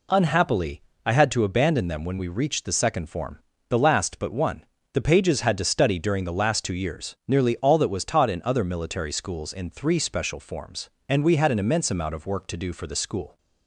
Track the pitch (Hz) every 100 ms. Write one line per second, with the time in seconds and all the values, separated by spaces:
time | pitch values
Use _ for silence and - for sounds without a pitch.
0 | _ 190 165 165 170 107 80 - _ _
1 | 110 123 139 123 101 113 151 143 90 76
2 | 82 92 90 90 147 - - 82 120 95
3 | 80 87 69 - _ _ _ 117 151 123
4 | 87 - 92 107 147 - _ _ _ 135
5 | 127 175 185 135 117 98 95 - 135 90
6 | 104 98 90 87 107 110 - 90 92 -
7 | - - - 139 123 120 135 160 131 -
8 | - 160 127 85 117 131 90 87 80 92
9 | 78 - - 82 76 - 90 - 139 175
10 | - 87 80 71 - 80 - - - _
11 | - 143 151 156 151 107 101 165 - 92
12 | 78 78 95 98 - 87 90 85 80 71
13 | - 101 - _ _ _